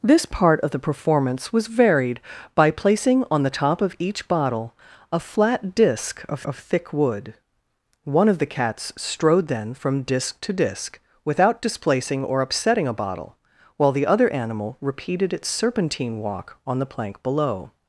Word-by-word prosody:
This 300 +8 +6
part 165 -4 +4
of 145 - -1
the 145 - -3
performance 135 - -1
was 225 -1 +2
varied 170 - +3 0.3
by 155 -1 +7
placing 215 +9 +3
on 155 -2 +2
the 135 - +1
top 145 +6 0
of 190 -2 0
each 190 +5 -4
bottle 125 -9 -1 0.4
a 170 - 0
flat 210 +1 0
disc 225 - +2
of 145 -3 -6
of 145 -3 -6
thick 175 -1 -4
wood; 120 -8 -1 0.7
one 165 +9 +4
of 195 -5 +2
the 145 - +1
cats 120 -6 -4
strode 160 +1 +2
then 110 -3 -4
from 135 0 -2
disc 130 0 -2
to - - -4
disc, - - -3 0.2
without 190 +10 +3
displacing 135 - -1
or 135 0 0
upsetting 215 - +1
a 120 - -2
bottle, 95 -5 -7 0.4
while 145 -2 +4
the 140 +1 0
other 230 +6 +5
animal 115 -3 -5
repeated 175 +7 -3
its - - -4
serpentine 155 - -1
walk 100 -3 -8
on 130 -1 -2
the 135 - -2
plank 105 -6 -9
below. 130 -7 -2
145 Hz, 170 wpm, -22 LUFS, 130-185 Hz, 0.7 s, by